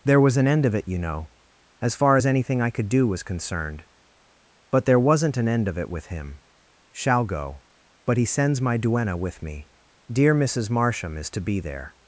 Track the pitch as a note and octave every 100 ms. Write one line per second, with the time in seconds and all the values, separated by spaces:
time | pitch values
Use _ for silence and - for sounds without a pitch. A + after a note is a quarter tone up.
0 | C#3 C#3 C#3 C3 C3+ D3+ C3+ G#2 - F2+
1 | E2 D#2 E2 _ _ _ _ _ A#2+ -
2 | C#3+ C3+ C3 C3 B2 B2+ A#2 - G#2 B2+
3 | B2 F2+ - F2 - E2+ D#2 D2+ - _
4 | _ _ _ _ _ _ _ C3 C3 B2
5 | C3 D#3 D#3 B2+ A2+ A#2 G2 E2+ E2 E2+
6 | - E2+ C#2+ C#2+ _ _ _ _ _ -
7 | C3+ B2 A2 E2 C#2 C#2+ _ _ _ _
8 | - A#2+ A#2 - C#3+ C#3 B2+ A#2+ A#2 A#2+
9 | A2 F2 F2+ - D#2+ D2+ - _ _ _
10 | - A#2+ D3 D3+ C3+ B2+ G#2 A#2+ A#2+ A2
11 | E2+ D#2 D2+ G#2+ F2 G2 D2+ C#2 C2 _